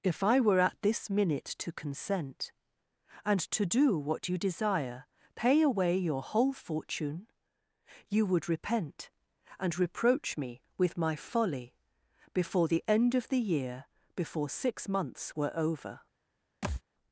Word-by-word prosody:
If 185 -1 0
I 235 +6 +6
were 210 -7 +5
at 180 0 +3
this 215 0 0
minute 195 -9 +1
to 170 - -4
consent, 150 0 -4 0.7
and 205 -1 +3
to 205 -2 +2
do 235 - +4
what 155 +5 -3
you 180 0 0
desire 170 - -1 0.3
pay 270 +7 +5
away 190 - +3
your 160 -8 0
whole 245 - +2
fortune, 160 - -5 0.8
you 215 0 +3
would 180 -2 +1
repent, 170 0 -2 0.5
and 180 -2 -2
reproach 235 - +2
me 125 -4 -6 0.2
with 180 -2 +1
my 160 -2 +1
folly 150 - -2 0.6
before 175 -1 +2
the 165 0 +1
end 235 +4 +5
of 250 - +1
the 260 -2 +2
year 135 - -2 0.3
before 155 -4 -2
six 235 - -3
months 195 -4 -3
were 145 -1 -1
over." 160 -3 -3
180 Hz, 135 wpm, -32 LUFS, 155-215 Hz, 0.8 s, I